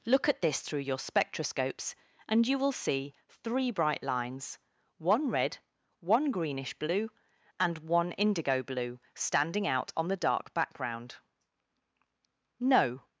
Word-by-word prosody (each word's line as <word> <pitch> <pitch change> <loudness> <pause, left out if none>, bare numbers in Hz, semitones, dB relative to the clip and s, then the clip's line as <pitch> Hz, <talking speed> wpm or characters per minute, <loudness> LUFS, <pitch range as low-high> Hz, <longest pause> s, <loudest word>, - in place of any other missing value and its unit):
Look 265 +5 +4
at 290 - +2
this 160 -5 +2
through 145 - -3
your 135 -1 -2
spectroscopes - - -1 0.3
and 230 +2 +4
you 270 +1 +3
will 275 +1 +2
see 140 - -2 0.2
three 255 +2 -1
bright 155 -9 +1
lines, 125 +2 -3 0.4
one 210 - +3
red, - - 0 0.4
one 230 - +3
greenish 145 - -3
blue, 195 +8 -1 0.5
and 170 -3 +2
one 170 +2 +1
indigo 165 -11 +2
blue, 125 -2 -4
standing 165 +8 +1
out 130 -5 0
on 165 +1 0
the 195 +1 0
dark - - 0
background 120 +1 -3 1.4
(No. 245 - +4
170 Hz, 130 wpm, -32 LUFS, 135-220 Hz, 1.4 s, Look